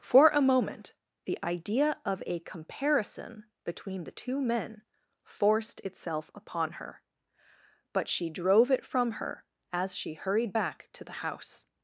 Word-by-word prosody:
For 280 +5 +9
a 290 -1 +3
moment 260 -2 +2 0.3
the - - -2
idea 210 - +1
of 195 -1 -2
a 175 - -2
comparison 215 - -2 0.2
between 185 +2 -6
the - - -10
two 260 +2 -3
men 230 -3 -1 0.4
forced 215 +2 +2
itself 165 -5 -5
upon 170 -6 -3
her, - - -11 0.9
but - - 0
she 170 -2 +1
drove 195 - +5
it 260 - +3
from 245 -2 +1
her 210 - -6 0.3
as 180 +1 -1
she 155 - -3
hurried 200 +6 0
back 225 - -1
to - - -8
the - - -10
house. - - -4
210 Hz, 145 wpm, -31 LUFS, 175-250 Hz, 0.9 s, For